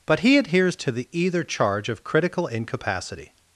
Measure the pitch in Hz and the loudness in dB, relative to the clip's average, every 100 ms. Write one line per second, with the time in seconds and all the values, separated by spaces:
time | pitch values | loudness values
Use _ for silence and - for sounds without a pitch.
0 | - 156 226 285 214 180 185 - - 120 | 0 2 6 4 4 2 2 0 -4 -4
1 | 123 170 180 175 - - 110 101 104 113 | -6 -2 0 -2 -4 0 0 0 -4 -8
2 | - 156 175 - 170 113 113 - - 92 | 0 0 0 -4 -4 -4 -6 -6 -4 -4
3 | - 95 - _ _ | -6 -14 -16 _ _